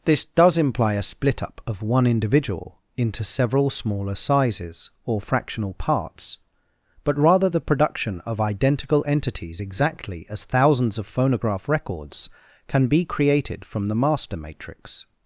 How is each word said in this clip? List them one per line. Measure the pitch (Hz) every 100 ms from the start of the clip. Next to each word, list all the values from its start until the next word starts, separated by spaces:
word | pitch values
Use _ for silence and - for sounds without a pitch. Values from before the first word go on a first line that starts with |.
This | - 151
does | - - 180 170
imply | 147 117 110
a | 104
split | - - 139 -
up | - - -
of | 95
one | 107 127 123
individual | 117 104 143 - 87 - _ _ -
into | 117 -
several | 110 - 120 135 139
smaller | - 110 101 98
sizes | 98 - 139 131 101 87 82 - _
or | - 107
fractional | - 127 - - 101
parts, | 90 - 131 82 - - - _ _ _ _ _ -
but | - 143
rather | 151 185 185
the | 165
production | - 139 123 - 110 90
of | 110 107
identical | 107 101 135 143 - 147
entities | 143 147 123 - 85 82
exactly | 98 95 147 151 - 85 -
as | 107
thousands | - 127 143 131 120 107
of | 104
phonograph | - 131 120 113 98 -
records | 151 - 85 76 - - - _ _ -
can | 135 127
be | 156
created | 175 - 143 147 - -
from | - 107 101
the |
master | 110 139 - - 87
matrix. | 76 76 - - - - - _